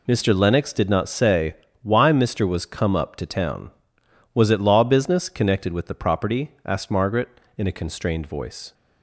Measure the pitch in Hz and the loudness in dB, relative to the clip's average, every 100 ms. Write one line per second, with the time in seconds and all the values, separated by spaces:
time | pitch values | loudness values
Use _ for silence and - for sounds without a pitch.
0 | - 123 - 95 101 131 - - 98 98 | 0 0 2 4 4 2 0 -4 2 0
1 | - - 117 90 80 - _ _ 107 107 | 0 0 2 2 -2 -8 _ _ 0 4
2 | 147 147 120 - 98 87 - - 104 90 | 4 4 0 -2 -2 -2 -6 -4 0 0
3 | 69 - 82 - 82 50 50 _ _ _ | -4 -8 -8 -4 -6 -6 -14 _ _ _
4 | _ _ _ 117 107 107 101 104 120 135 | _ _ _ 0 2 4 6 4 4 2
5 | 131 180 - - 98 95 92 85 - 82 | 2 -2 -4 -2 0 0 -2 -6 -8 -6
6 | 87 87 104 120 151 _ - 98 - 101 | -2 -2 -2 -4 -6 _ -8 -6 -2 0
7 | 98 117 123 _ _ - 95 - 80 - | 0 -2 -6 _ _ -6 -6 -4 -10 -6
8 | 90 82 76 73 62 - - _ _ _ | -4 -4 -6 -8 -10 -12 -20 _ _ _